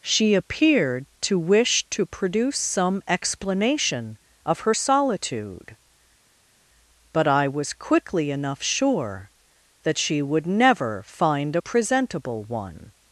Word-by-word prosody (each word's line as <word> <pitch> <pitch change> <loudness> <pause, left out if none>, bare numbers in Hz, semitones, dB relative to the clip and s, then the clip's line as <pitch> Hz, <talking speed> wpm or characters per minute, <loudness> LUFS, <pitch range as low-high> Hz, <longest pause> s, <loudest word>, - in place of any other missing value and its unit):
She 215 -2 +3
appeared 180 - +2 0.2
to 200 - +1
wish 205 +8 +3
to 200 -4 -1
produce 220 - -2
some 190 0 0
explanation 190 - -1 0.3
of 165 +2 -2
her 220 - +2
solitude, 195 - -1 1.4
but 160 -1 +1
I 140 0 +3
was 145 +1 -4
quickly 180 - -1
enough 140 -1 -5
sure 105 - -1 0.5
that 160 -1 -1
she 150 -3 +1
would 155 +4 -2
never 195 - +3
find 150 - -1
a - - +3
presentable 205 - -1
one. 105 -6 -10
170 Hz, 115 wpm, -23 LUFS, 140-220 Hz, 1.4 s, She